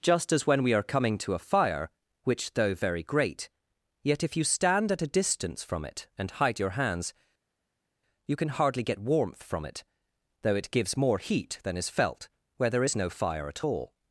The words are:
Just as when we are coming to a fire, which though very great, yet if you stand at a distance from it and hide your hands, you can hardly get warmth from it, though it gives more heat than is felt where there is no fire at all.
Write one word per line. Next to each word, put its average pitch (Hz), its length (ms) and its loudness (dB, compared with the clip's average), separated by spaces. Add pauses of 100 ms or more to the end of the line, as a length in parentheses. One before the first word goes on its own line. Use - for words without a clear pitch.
Just 170 320 4
as 151 140 2
when 139 160 4
we 123 100 4
are 104 100 4
coming 117 360 0
to 95 160 -2
a 87 40 -6
fire, 87 520 0 (320)
which - 320 -2
though 107 180 2
very 87 300 -2
great, 123 460 -2 (520)
yet 143 220 0
if 160 120 -4
you 160 80 0
stand 196 480 2
at 185 120 0
a 147 100 -6
distance - 500 -2
from 78 220 -4
it - 220 -14 (100)
and 98 140 -4
hide 127 280 0
your 95 120 0
hands, 95 420 -4 (1120)
you 143 100 -2
can 156 120 -2
hardly 135 340 0
get 107 160 -2
warmth 117 440 0
from 80 220 -4
it, - 180 -10 (600)
though 104 140 2
it 101 140 -4
gives 110 240 0
more 127 220 2
heat - 460 -4
than 90 140 -4
is 90 120 -4
felt - 400 -2 (280)
where 120 140 2
there 123 140 2
is 135 140 0
no 92 140 0
fire 80 360 -4
at 73 200 -6
all. 107 280 -4 (180)